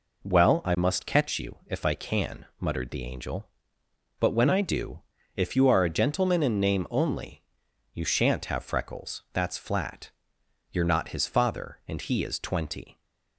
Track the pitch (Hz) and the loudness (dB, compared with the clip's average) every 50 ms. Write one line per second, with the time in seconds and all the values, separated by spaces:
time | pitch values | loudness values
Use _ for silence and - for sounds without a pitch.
0 | _ _ _ _ - 104 90 87 87 104 143 165 - 92 87 87 87 92 - - | _ _ _ _ -4 4 6 8 8 8 6 4 2 0 2 2 2 2 0 0
1 | - - - 147 - - - - 62 58 - - - - 92 - - 80 76 - | -6 0 0 0 0 0 -6 -6 -8 -8 -10 -14 -8 -8 -8 -2 0 -2 -2 -2
2 | - - 110 107 85 - 50 - - - _ _ 95 80 69 67 64 64 - 69 | -4 -4 -2 -2 -2 -2 -6 -12 -14 -20 _ _ -4 -2 -2 -2 -4 -4 -6 -6
3 | 62 62 64 65 - 67 69 98 - _ _ _ _ _ _ _ _ _ _ _ | -6 -6 -8 -8 -6 -6 -6 -6 -8 _ _ _ _ _ _ _ _ _ _ _
4 | _ _ _ _ - 98 90 113 120 123 180 202 196 - - 64 57 52 67 80 | _ _ _ _ 0 2 4 4 4 4 4 2 0 0 -2 -2 -2 -6 -10 -14
5 | _ _ _ _ _ _ _ - 92 - - 131 135 131 117 95 90 87 80 - | _ _ _ _ _ _ _ -2 -2 0 2 4 4 6 6 4 4 2 2 2
6 | 107 139 156 - 190 185 180 170 156 123 110 101 98 98 101 95 90 - - 127 | 0 0 2 0 0 2 2 2 2 2 2 2 2 2 2 0 -2 -2 0 0
7 | 160 165 95 67 - - - _ _ _ _ _ _ _ _ _ _ _ _ - | 0 0 -2 -4 -6 -10 -14 _ _ _ _ _ _ _ _ _ _ _ _ -6
8 | 80 - - - 113 139 120 - - - 73 62 - - - 64 - - - - | -4 -2 0 2 2 2 2 0 -2 -4 -4 -4 -4 -2 -4 -4 -4 -4 -10 -12
9 | - - - - _ _ _ 92 92 - - - - - 101 98 82 - - - | -10 -12 -14 -14 _ _ _ -2 -2 -2 -4 -10 -6 -4 -2 -2 -2 -4 -10 -14
10 | - - _ _ _ _ _ _ _ _ _ _ _ _ - 90 85 85 82 82 | -18 -20 _ _ _ _ _ _ _ _ _ _ _ _ -2 0 2 4 2 2
11 | - - - 80 - - - 123 123 120 - - - - - _ _ - 82 76 | 0 -4 -6 -6 -6 0 2 2 2 2 0 -4 -10 -10 -14 _ _ -8 -6 -6
12 | - - 131 107 71 53 - - - - 101 85 80 76 - - - - - _ | -4 -2 -2 -2 -2 -4 -6 -8 -4 -2 -2 -2 -2 -2 -6 -10 -12 -16 -20 _
13 | _ _ _ _ _ _ _ | _ _ _ _ _ _ _